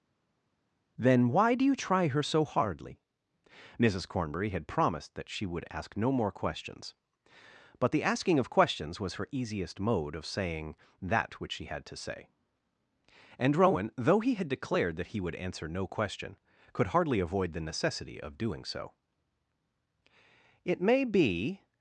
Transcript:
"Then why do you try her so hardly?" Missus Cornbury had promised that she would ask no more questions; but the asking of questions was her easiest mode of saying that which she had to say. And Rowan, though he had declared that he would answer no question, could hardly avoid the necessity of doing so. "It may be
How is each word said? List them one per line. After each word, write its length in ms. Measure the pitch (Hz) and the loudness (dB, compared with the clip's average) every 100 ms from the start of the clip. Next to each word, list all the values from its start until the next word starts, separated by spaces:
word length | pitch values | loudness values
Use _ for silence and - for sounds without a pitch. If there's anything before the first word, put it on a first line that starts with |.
| _ _ _ _ _ _ _ _ _ - | _ _ _ _ _ _ _ _ _ 2
"Then 300 | 117 127 120 | 6 6 6
why 260 | 151 226 | 4 2
do 100 | 240 | 4
you 100 | 269 | 2
try 340 | 269 - 190 170 | 2 2 2 2
her 140 | 135 | 0
so 220 | 135 160 | 0 0
hardly?" 540 | 151 - 110 76 62 - _ _ _ _ _ - - - | 2 0 0 -2 -12 -16 _ _ _ _ _ -20 -20 2
Missus 280 | 117 92 - | 4 4 -2
Cornbury 440 | 98 80 80 107 | -2 -2 -2 -2
had 160 | 90 78 | -4 -4
promised 480 | - 151 80 - | 2 2 0 -8
that 140 | - - | -14 -10
she 180 | - 98 | -6 -4
would 180 | 85 - | -6 -6
ask 260 | 82 - 101 | -10 -6 -2
no 140 | 120 | 0
more 200 | 131 104 | 2 -2
questions; 640 | - 92 80 - - - _ _ _ _ - - - - _ | -2 -4 -4 -12 -14 -18 _ _ _ _ -20 -20 -20 -20 _
but 120 | 123 | 2
the 120 | 151 | 2
asking 360 | 151 233 - 151 | 0 0 4 4
of 100 | 117 | 4
questions 500 | - 175 - 76 87 | 4 4 2 -8 -4
was 160 | 95 | -6
her 140 | - 98 | -6 -6
easiest 480 | 135 117 104 85 - | -6 -4 -4 -6 -2
mode 360 | 101 104 73 | 0 0 -2
of 100 | 80 | -8
saying 500 | - - 92 80 78 73 _ _ | -6 -4 -2 -4 -8 -12 _ _
that 360 | 92 113 - - | -2 0 0 -8
which 140 | 85 | -10
she 120 | - | -10
had 200 | 78 73 - | -8 -10 -10
to 100 | - | -12
say. 320 | - - - _ _ _ _ _ _ _ _ _ - - | -10 -12 -16 _ _ _ _ _ _ _ _ _ -20 -2
And 160 | 127 | 2
Rowan, 360 | 147 190 151 110 - | 4 4 4 -2 0
though 240 | 123 208 | 4 4
he 140 | 233 | 4
had 140 | 214 170 | -2 -2
declared 480 | 131 - 185 92 80 | -4 0 0 0 -2
that 120 | 85 | -4
he 120 | 107 | -4
would 140 | 87 | -4
answer 340 | - 92 - 80 | -4 -8 -6 -6
no 180 | 87 95 | -4 -4
question, 520 | - 104 - - - _ _ - | -2 -2 -4 -12 -14 _ _ -10
could 160 | - 120 | -2 2
hardly 300 | 170 165 113 | 2 2 2
avoid 340 | 85 98 90 | 2 0 -2
the 80 | 80 | -4
necessity 600 | 80 - 165 - 65 117 | -6 -4 -4 -4 -12 -12
of 180 | 67 73 | -12 -6
doing 260 | 110 69 | -6 -6
so. 300 | 64 - - _ _ _ _ _ _ _ _ _ _ _ _ _ _ _ _ _ | -8 -10 -10 _ _ _ _ _ _ _ _ _ _ _ _ _ _ _ _ _
"It 160 | - 175 | -4 0
may 240 | 185 262 | 4 4
be 560 | 262 196 131 85 123 190 _ _ | 4 4 4 2 -2 -6 _ _